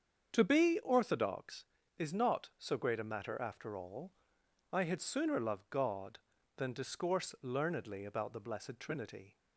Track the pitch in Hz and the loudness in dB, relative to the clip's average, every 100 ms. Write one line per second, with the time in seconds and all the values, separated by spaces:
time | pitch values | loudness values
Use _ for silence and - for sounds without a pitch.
0 | _ _ _ - 190 294 339 330 - 254 | _ _ _ 4 8 8 6 4 4 4
1 | - 131 101 98 - - - _ _ - | 4 2 2 0 -10 -16 -16 _ _ -6
2 | 156 190 240 - - _ - 131 123 113 | -4 2 2 2 -4 _ -4 0 0 0
3 | 110 107 101 113 117 - 113 101 90 107 | -2 -4 -4 -4 -4 -6 -6 -6 -6 -10
4 | 185 _ _ _ _ _ _ 180 170 170 | -12 _ _ _ _ _ _ 0 0 -2
5 | - 262 320 277 113 101 _ 135 127 98 | -2 0 0 2 0 -2 _ 0 0 0
6 | 98 - _ _ _ - 131 123 131 - | -8 -16 _ _ _ -6 -6 -4 -8 -4
7 | 175 185 - - 127 127 160 151 104 98 | 0 0 -2 -10 -4 0 0 -2 -4 -8
8 | 101 110 107 113 107 104 - 120 - 151 | -4 -2 -4 -6 -6 -6 -6 -12 -6 -6
9 | 107 104 98 _ _ | -6 -10 -16 _ _